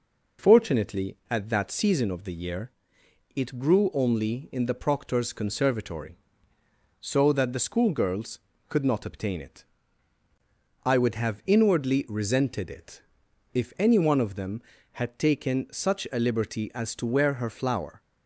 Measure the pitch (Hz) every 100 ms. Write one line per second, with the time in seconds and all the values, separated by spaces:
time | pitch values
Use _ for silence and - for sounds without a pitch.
0 | _ _ _ _ 190 233 233 123 101 98
1 | 95 - _ 117 107 110 95 - 208 165
2 | 110 87 98 85 87 87 127 _ _ _
3 | _ _ _ - 127 123 135 190 208 143
4 | 127 113 107 123 151 127 120 123 - 139
5 | - 123 120 - 104 - 139 113 - 82
6 | 73 85 _ _ _ _ _ _ _ _
7 | - 143 147 139 127 123 - 233 233 139
8 | 95 95 110 - _ _ _ 151 135 110
9 | 98 - 104 87 69 - _ _ _ _
10 | _ _ _ _ _ _ _ _ 127 131
11 | 123 110 117 104 - 214 220 170 131 135
12 | - 104 104 127 139 - 90 - - -
13 | _ _ _ _ _ 123 117 - 214 226
14 | 156 143 110 95 95 110 _ - _ -
15 | 120 _ 151 147 135 131 127 - 190 190
16 | - 120 120 113 107 - 107 - 113 -
17 | 120 135 147 131 117 - 127 110 73 -
18 | _ _